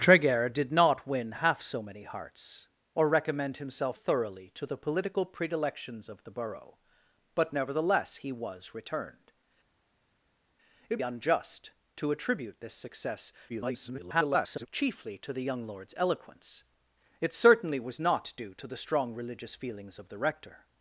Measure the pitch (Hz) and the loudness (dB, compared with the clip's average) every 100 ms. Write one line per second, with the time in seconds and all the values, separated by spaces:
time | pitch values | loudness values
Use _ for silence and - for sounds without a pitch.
0 | - 180 147 120 120 123 127 160 170 135 | 10 8 8 4 2 0 2 6 6 4
1 | 135 135 113 110 165 - - 123 104 104 | -2 -4 -4 0 2 2 -2 -4 -6 -12
2 | 104 104 82 - - - - _ _ - | -10 -10 -8 -8 -8 -8 -14 _ _ 2
3 | 156 156 156 143 139 131 139 - 135 - | 6 6 2 -2 -4 -4 -4 0 0 -2
4 | - 139 107 95 92 - 139 139 147 160 | 0 2 0 -6 -12 -8 -6 -4 -2 -2
5 | 185 190 180 - 165 160 147 - - 113 | 0 -2 -4 -4 -4 0 -2 -4 -10 -10
6 | 104 101 - 110 113 85 64 _ _ _ | -12 -14 -12 -8 -6 -8 -14 _ _ _
7 | _ _ _ - 160 147 131 143 170 190 | _ _ _ 0 0 0 0 0 4 2
8 | - - 139 120 113 92 - 113 - 156 | 2 -2 -2 -6 -6 -8 -10 -10 -6 -6
9 | 85 - _ _ _ _ _ _ _ _ | -6 -12 _ _ _ _ _ _ _ _
10 | _ _ _ _ _ _ _ _ _ 233 | _ _ _ _ _ _ _ _ _ -4
11 | 123 123 123 147 - - - _ _ - | -4 -2 2 2 0 -6 -8 _ _ -4
12 | 147 147 - 214 113 - 113 - 123 - | -2 0 0 -2 -4 -10 -2 -2 -2 -2
13 | 131 107 - - - 113 123 120 - 127 | -2 0 -2 -4 -8 -4 -4 -4 -6 -8
14 | 87 165 147 139 101 - - - 277 - | -2 0 2 2 0 -6 -4 -2 -2 -2
15 | 113 98 - 127 131 127 110 98 95 - | -12 -10 -6 -4 -4 -4 -6 -10 -10 -2
16 | 180 160 - - - - - _ _ _ | 0 0 -4 -12 -10 -10 -12 _ _ _
17 | _ _ 160 - 233 226 175 139 117 120 | _ _ -2 8 8 8 4 -4 -4 -2
18 | 165 143 - - 107 92 123 123 - 151 | 2 0 -2 -8 -10 -10 -10 -6 0 0
19 | 123 113 120 117 117 - 127 104 101 101 | 0 -6 -8 -6 -8 -6 -6 -8 -10 -10
20 | 92 104 143 - 101 90 _ _ | -10 -2 -2 -2 -16 -20 _ _